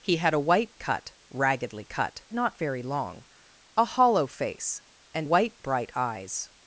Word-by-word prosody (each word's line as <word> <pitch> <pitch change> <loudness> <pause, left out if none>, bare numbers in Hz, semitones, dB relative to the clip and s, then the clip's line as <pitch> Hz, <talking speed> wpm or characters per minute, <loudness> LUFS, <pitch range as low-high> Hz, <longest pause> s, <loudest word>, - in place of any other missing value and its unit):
He 180 -4 +2
had 165 -1 +3
a 150 - +4
white 180 +10 +3
cut, - - -4 0.2
raggedly 125 -5 0
cut, - - -4
not 240 0 0
very 140 -7 -3
long, 135 +2 -5 0.5
a 225 - +7
hollow 235 - +5
face, 130 - -4 0.3
and 160 -1 -3
white 180 +9 +3
bright 130 - -2
eyes. 110 -7 -3
150 Hz, 155 wpm, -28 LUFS, 125-195 Hz, 0.5 s, a